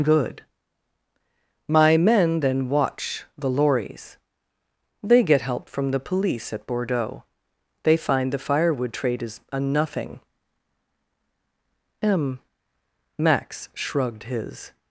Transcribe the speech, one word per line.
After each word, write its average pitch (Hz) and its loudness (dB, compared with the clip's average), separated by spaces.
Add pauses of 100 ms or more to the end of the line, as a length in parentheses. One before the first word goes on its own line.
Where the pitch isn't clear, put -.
"Good. 151 2 (1200)
My 156 6
men 170 4
then 131 0
watch - -2 (120)
the 139 -2
lorries. 131 -2 (880)
They 208 6
get 151 4
help 127 -6
from 135 -2
the 135 0
police 185 -4
at 110 -8
Bordeaux. 120 -4 (600)
They 160 4
find 131 0
the 131 -4
firewood 143 0
trade 123 -2
is 117 -10 (100)
a 135 -4
nothing." 139 -2 (1800)
M. 151 0 (800)
Max - 0
shrugged 123 -4
his - -8 (180)